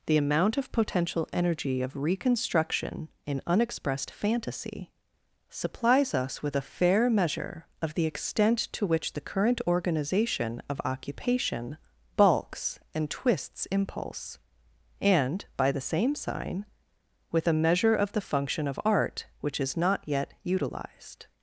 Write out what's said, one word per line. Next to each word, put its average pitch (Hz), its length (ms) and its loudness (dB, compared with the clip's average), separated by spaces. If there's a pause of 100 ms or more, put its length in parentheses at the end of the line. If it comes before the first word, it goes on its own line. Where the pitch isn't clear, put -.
The 156 100 4
amount 151 400 2
of 277 140 -4
potential 170 600 0
energy 156 500 0
of 131 140 -4
reconstruction 165 1120 0 (160)
in 139 220 -2
unexpressed 170 640 0
fantasy - 800 -4 (580)
supplies 254 640 0
us 131 300 -2
with 147 140 -2
a 135 40 2
fair 196 480 2
measure 185 580 0 (140)
of 151 140 -4
the 160 120 2
extent 214 520 2
to - 260 -4
which 165 280 0
the - 80 -6
current 220 460 0
organization 170 1000 0
of 139 160 -4
occupation 135 960 -2 (380)
balks - 640 2 (140)
and 156 160 0
twists - 580 -2
impulse, - 720 -4 (600)
and, 165 460 2 (100)
by 139 160 2
the 131 100 -2
same 240 340 0
sign, - 500 -4 (680)
with 165 160 2
a 160 60 4
measure 175 400 4
of 208 200 0
the 208 80 0
function 143 460 -2
of 139 160 -4
art 180 440 0 (140)
which - 180 -4
is 135 180 -2
not 180 280 0
yet 143 360 -2
utilized. - 840 -6 (140)